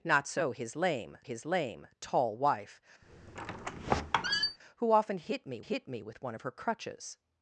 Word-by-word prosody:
Not 145 -4 +6
so - - +1
his 115 0 -7
lame 175 +1 0
his 120 -1 -9
lame, 185 +4 -1
tall - - +2
wife, - - +1 2.0
who 235 -1 +3
often 215 -2 +6
hit 250 - -4
me - - -8
hit 270 - -4
me 120 -5 -7
with 110 +4 -14
one 125 -3 -5
of 110 - -10
her 130 - -5
crutches. 475 - -5
155 Hz, 155 wpm, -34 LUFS, -, 2.0 s, Not